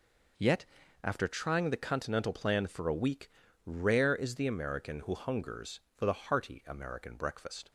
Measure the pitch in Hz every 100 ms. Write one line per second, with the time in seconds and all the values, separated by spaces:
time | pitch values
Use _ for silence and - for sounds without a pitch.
0 | _ _ _ _ 107 175 - - - _
1 | 135 - 92 - 165 165 170 131 - 135
2 | - 110 98 - 104 104 98 - 82 78
3 | 127 135 - _ _ _ - 85 95 117
4 | 139 143 127 120 135 101 71 71 - 76
5 | 78 92 - 127 80 55 57 - _ _
6 | 101 95 - 139 - 65 - 71 65 62
7 | 64 58 71 - - - -